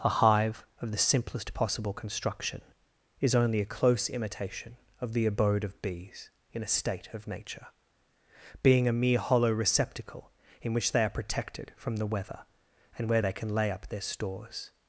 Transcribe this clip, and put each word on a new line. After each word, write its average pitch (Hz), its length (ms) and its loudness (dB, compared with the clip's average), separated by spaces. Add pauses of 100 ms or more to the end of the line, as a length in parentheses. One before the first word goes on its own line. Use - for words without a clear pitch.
A 123 60 4
hive 110 560 4 (160)
of 113 100 -4
the 104 60 -4
simplest - 560 0
possible 104 400 -2
construction, - 680 -6 (560)
is 127 160 2
only 117 260 4
a 101 60 -2
close 123 420 2
imitation 110 680 -6 (220)
of 113 140 -6
the 113 140 2
abode 104 360 4
of 95 200 -6
bees 90 480 -8 (200)
in 113 120 -6
a 107 100 -4
state - 400 -4
of 104 140 -10
nature; - 400 -10 (960)
being 127 240 6
a 117 120 2
mere 123 200 4
hollow 120 320 4
receptacle - 800 -2 (280)
in 113 140 -4
which 113 180 0
they 117 120 4
are 107 120 -2
protected - 600 -6
from 113 220 -4
the 107 100 -2
weather, 101 400 -4 (500)
and 113 140 -2
where 113 100 4
they 98 140 0
can 110 200 -4
lay 107 160 2
up 92 180 -6
their 104 120 -6
stores. - 720 -8 (160)